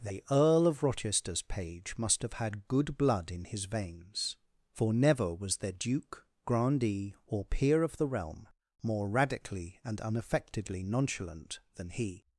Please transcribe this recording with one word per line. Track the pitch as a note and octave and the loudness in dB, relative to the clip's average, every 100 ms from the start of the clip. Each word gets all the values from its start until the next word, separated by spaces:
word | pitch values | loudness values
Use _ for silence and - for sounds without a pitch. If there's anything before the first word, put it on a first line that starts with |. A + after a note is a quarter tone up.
The | A#2 G2 - | -6 -8 0
Earl | C#3 D#3 E3 | 4 6 8
of | E3+ D3 | 6 4
Rochester's | C#3 - G#2+ G2 - E2+ | 0 0 0 -2 -2 -6
page | - - E2+ E2+ - | -4 -4 -4 -10 -10
must | - A2 - | -6 0 0
have | A#2 | 0
had | - A2 G#2 - | -4 -4 -6 0
good | B2+ D3 C#3 | 0 0 2
blood | C#3 G#2 E2+ | 2 2 -4
in | F2 | -10
his | F2 G#2+ | -8 -8
veins; | F#2+ G#2+ F#2 E2+ F2+ G#2+ - - _ _ _ | -4 -6 -6 -10 -12 -6 -6 -8 _ _ _
for | - A2 | -2 2
never | A2+ C#3+ C3+ F#2 | 6 6 4 0
was | E2+ G2 - | -2 -4 -2
there | G2+ | -4
duke, | F#2 A#2 C3+ - - _ _ | -4 -2 -2 -4 -18 _ _
grandee, | - A#2+ B2 C#3+ A#2 G2+ G2+ - _ | 0 2 2 2 2 0 -6 -10 _
or | G#2 | -6
peer | G2 - C#3 D#3+ | 0 2 4 4
of | E3 - | 2 0
the | D3+ | -2
realm, | B2 D#2+ E2 A2 _ _ _ | 0 -4 -10 -16 _ _ _
more | A2+ G#2+ G2+ | -2 0 2
radically | A2+ C#3 B2+ - F#2+ E2+ - | 2 2 0 -6 -8 -8 -10
and | A#2+ G#2+ | -8 -6
unaffectedly | A2 A2 - D#3 - - G2 F#2 | -2 -2 0 -2 -2 -8 -6 -6
nonchalant | F#2+ A#2+ C3+ - F2+ D#2+ - - _ | -2 0 0 -2 -8 -10 -12 -16 _
than | - F2 | -14 -10
he. | F2+ G#2+ F2 _ | -6 -6 -6 _